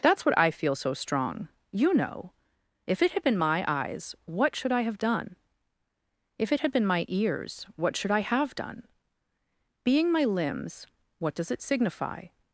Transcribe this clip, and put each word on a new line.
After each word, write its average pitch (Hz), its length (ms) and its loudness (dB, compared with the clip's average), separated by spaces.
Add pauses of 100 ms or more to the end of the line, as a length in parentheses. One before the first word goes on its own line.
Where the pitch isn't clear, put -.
That's 349 240 4
what 294 120 4
I 165 120 4
feel 147 260 -2
so 135 180 -4
strong, 131 540 -4 (240)
you 285 220 2
know! 180 400 -2 (540)
If 190 160 0
it 349 80 2
had - 100 -2
been 233 160 2
my 160 320 2
eyes, 139 560 -4
what 196 320 0
should 247 160 -2
I 247 100 2
have 226 140 -2
done? 220 400 -2 (1000)
If 214 140 0
it 294 100 2
had 294 100 0
been 226 140 2
my 180 220 2
ears, - 580 -2 (100)
what 160 220 0
should 196 120 -2
I 208 100 4
have 254 360 0
done? - 320 -10 (960)
Being 302 260 4
my 320 140 4
limbs, 170 640 -2 (320)
what 160 160 -2
does 170 160 -4
it 247 100 -4
signify? 214 680 -2 (260)